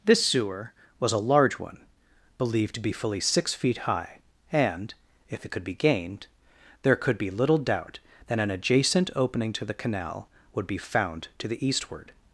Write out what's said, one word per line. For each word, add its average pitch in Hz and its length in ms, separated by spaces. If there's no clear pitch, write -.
This 220 200
sewer 104 480
was 113 140
a 113 40
large 127 420
one, 87 200
believed 113 380
to 117 60
be 104 100
fully 104 280
six - 340
feet - 260
high, 90 400
and, 107 420
if - 160
it - 60
could 95 120
be 92 120
gained, 101 520
there 135 140
could 120 220
be 98 120
little 135 300
doubt 104 400
that 113 120
an 104 100
adjacent 131 680
opening 120 380
to - 120
the 104 80
canal 98 540
would 104 120
be 98 120
found 85 500
to 110 100
the 113 180
eastward. - 460